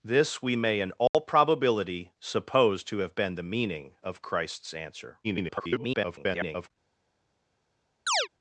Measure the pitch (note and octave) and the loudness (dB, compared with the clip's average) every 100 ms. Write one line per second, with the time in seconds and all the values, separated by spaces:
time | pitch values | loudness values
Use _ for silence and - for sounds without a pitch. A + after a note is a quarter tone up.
0 | G#2+ C3 D#3 - B2+ A#2+ A2+ G#2 F#2+ - | 2 2 2 0 -2 0 2 0 -2 0
1 | B2 D#3 D#3 D#3 D3+ D#3 B2+ G#2+ F#2+ F2+ | 2 2 4 4 6 4 4 2 0 -6
2 | F2 _ - A2 - C3+ A#2 F#2+ - G#2 | -10 _ -4 -4 2 4 4 4 -4 -4
3 | F#2 - G2 F2 F2 A2+ A2 D#2 C#2 _ | -2 -2 -2 -2 -4 -2 -2 -4 -10 _
4 | F#2 F#2 - F#2 D#2+ - - D#2+ D#2 - | -10 -10 -4 -4 -4 -8 -12 -12 -12 -14
5 | - - A2 G2 F2 - E2+ A#2 A#2+ B2 | -18 -6 -2 -2 -2 -6 -2 -2 0 -2
6 | F#2 - G2 F2 E2+ F2+ - _ _ _ | -2 -2 -2 -2 -4 -6 -10 _ _ _
7 | _ _ _ _ _ _ _ _ _ _ | _ _ _ _ _ _ _ _ _ _
8 | - G#5 A4+ _ | -2 -2 -2 _